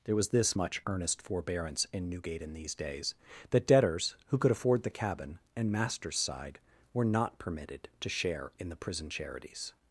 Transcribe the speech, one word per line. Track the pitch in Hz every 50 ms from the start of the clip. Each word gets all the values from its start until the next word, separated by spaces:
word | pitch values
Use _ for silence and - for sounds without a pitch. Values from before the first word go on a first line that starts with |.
| _
There | - 107
was | 107 98 -
this | - 123 110 - -
much | 101 90 - - - -
earnest | 104 98 92 87 85 - -
forbearance | - - 95 87 80 - 90 87 82 80 71 - - -
in | - 98 90 87
Newgate | 87 87 - 85 82 82
in | 78 78 78
these | 80 80 80 -
days, | - 78 73 69 71 71 - - _ - - - - - -
that | - 123 -
debtors | - 135 135 120 - 80 87 - - - - -
who | - -
could | 131 - 135
afford | 117 - - 123 123 117 -
the | 110
cabin | - - 117 101 87 71 69 69 82 - _ _ _
and | 117 113 107
master's | 101 107 113 117 - - - 80 - -
side | - - 71 65 71 71 - - _ _ _ _ _ _ -
were | 120 120
not | 110 107 113 117 - - _
permitted | - - 82 76 73 - - 69 - - _ _
to | - 95
share | - - - 87 82 71 69 - _ -
in | 95 90
the | 82
prison | - - - 87 78 80 76
charities. | - - 76 69 64 64 - - - - - - - _ _ _